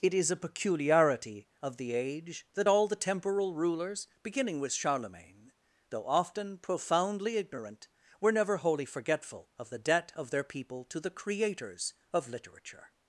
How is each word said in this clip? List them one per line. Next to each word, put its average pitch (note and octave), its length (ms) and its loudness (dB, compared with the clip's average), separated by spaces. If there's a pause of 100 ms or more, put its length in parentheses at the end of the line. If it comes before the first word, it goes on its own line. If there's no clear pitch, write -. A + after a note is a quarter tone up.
It F#3 140 2
is E3+ 160 2
a F#3 40 2
peculiarity D3 1120 2 (140)
of C3 160 -6
the A#2+ 160 -4
age D3 600 -4
that G3+ 140 4
all G#3 200 6
the G3+ 80 0
temporal G3 580 -2
rulers, E3+ 540 -2 (160)
beginning G#3 380 -2
with C3 100 -2
Charlemagne, G#2 800 -4 (380)
though A2 180 -6
often F#3 500 0
profoundly G3 760 0
ignorant, A#2 540 -6 (320)
were G#3+ 100 6
never G#3 260 4
wholly D#3 280 2
forgetful - 720 -4
of B2 120 -12
the B2 80 -8
debt D#3+ 380 2
of D3 140 -8
their C#3+ 140 0
people B2+ 420 -10
to D#3+ 160 -8
the F3+ 80 -6
creators G3 840 -4 (200)
of C#3+ 160 0
literature. - 640 -14 (160)